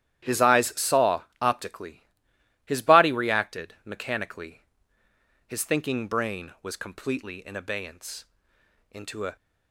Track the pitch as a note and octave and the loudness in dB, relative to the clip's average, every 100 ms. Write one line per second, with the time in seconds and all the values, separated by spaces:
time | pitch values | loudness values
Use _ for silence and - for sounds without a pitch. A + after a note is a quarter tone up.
0 | _ _ - A#2 B2 B2 A#2+ - - C#3 | _ _ -4 4 6 6 4 -4 2 4
1 | A2+ E2+ - _ B2 A#2+ F#2+ - F2+ D#2 | 4 2 -6 _ -2 -2 -8 -12 -14 -14
2 | _ _ _ _ _ _ - C3+ A#2 D#3+ | _ _ _ _ _ _ -6 -2 8 8
3 | E3 A#2+ A#2 G#2+ G#2 F#2 E2 - G#2 G#2 | 8 0 0 0 -2 -10 -14 -16 -16 -12
4 | - A#2 G2 - E2 - _ _ _ _ | -6 -6 -8 -12 -16 -18 _ _ _ _
5 | _ _ _ _ _ A#2+ - D3+ C#3+ B2+ | _ _ _ _ _ -8 -2 -2 -2 -4
6 | G#2+ A2+ A2+ F#2+ E2 - F#2+ - G#2 F2+ | -2 -2 -2 -6 -12 -12 -12 -10 -14 -8
7 | C3+ C3 G2+ F2+ F#2+ G2+ F#2 G2+ F2 F2 | -6 -6 -8 -14 -12 -12 -8 -8 -10 -14
8 | - - - _ _ _ _ _ _ G2+ | -16 -16 -18 _ _ _ _ _ _ -16
9 | G2+ A2 F#2+ - _ _ _ | -14 -8 -8 -10 _ _ _